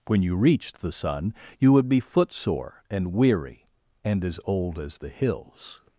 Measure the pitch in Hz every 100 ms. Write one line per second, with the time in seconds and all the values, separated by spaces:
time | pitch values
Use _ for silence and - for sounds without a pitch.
0 | - 107 90 90 131 160 - _ 85 -
1 | 78 71 92 - - - 131 139 127 131
2 | - 175 175 - 107 71 62 - _ 98
3 | 90 95 131 98 67 60 _ _ _ _
4 | 107 101 90 82 - 98 90 80 73 -
5 | 71 - 131 80 - _ - - _